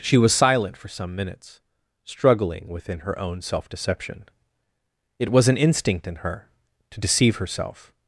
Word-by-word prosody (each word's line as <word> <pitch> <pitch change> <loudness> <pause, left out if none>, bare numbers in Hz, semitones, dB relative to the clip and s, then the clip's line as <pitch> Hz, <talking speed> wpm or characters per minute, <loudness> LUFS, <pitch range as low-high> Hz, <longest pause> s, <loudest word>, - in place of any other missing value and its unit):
She 135 - +4
was 115 -2 +6
silent 130 -7 +4
for - - -17
some 90 0 -10
minutes, 95 -1 -10 0.5
struggling 105 -12 +1
within 85 0 -10
her 100 0 -6
own 90 -2 -7
self - - -5
deception. - - -7 0.9
It - - -2
was 130 +1 +6
an 130 - +4
instinct 130 - +1
in 85 -2 -9
her, - - -9 0.4
to 110 - -14
deceive 110 +3 +4
herself. 95 - -8
100 Hz, 155 wpm, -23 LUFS, 90-125 Hz, 0.9 s, was